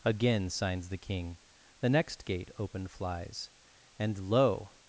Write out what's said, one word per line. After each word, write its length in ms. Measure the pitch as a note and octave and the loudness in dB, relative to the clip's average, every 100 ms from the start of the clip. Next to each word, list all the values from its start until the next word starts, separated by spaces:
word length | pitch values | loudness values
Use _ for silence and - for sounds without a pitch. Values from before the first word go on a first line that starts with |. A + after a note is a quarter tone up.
Again 460 | A#2+ A2 A#2+ A2 F#2 | 2 4 4 4 0
signs 400 | - G2 F#2 F2+ | -2 -2 -2 -4
the 80 | F#2+ | -8
king, 400 | - F#2+ E2+ E2+ - - - - | -4 -4 -4 -10 -18 -20 -20 -2
The 80 | B2 | 2
next 360 | C#3+ E3 - | 2 2 -8
gate 280 | - F2+ F#2 - | -4 -4 -4 -6
open 300 | G2+ G2 F#2+ | -6 -6 -8
flies, 600 | - F#2 F2 F2 G#2+ - - - - - - | -6 -6 -4 -8 -10 -14 -16 -20 -20 -20 -4
And, 200 | G#2+ G2 | -2 -2
lo! 520 | F#2+ A#2 C3 F#2 G2 - | 2 4 6 2 -6 -18